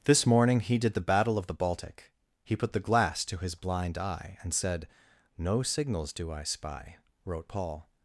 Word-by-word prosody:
This 145 0 +8
morning 120 0 +7
he 120 +2 +1
did 115 -2 +1
the - - 0
Battle 105 +5 +3
of 100 - -2
the - - -6
Baltic. 90 -1 -5 0.3
He 110 - 0
put 105 - -2
the 110 - 0
glass 115 +4 +3
to 95 - -6
his 90 -2 -5
blind 90 -1 -4
eye, 95 -1 -6
And 85 -2 -5
said 85 -4 0 0.5
"No 100 +9 0
signals 120 - -1
do 85 -2 -7
I 75 -1 -9
spy," 75 -1 -6 0.3
wrote 80 -2 -7
Paul. 80 -5 -7
95 Hz, 195 wpm, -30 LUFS, 85-115 Hz, 0.5 s, This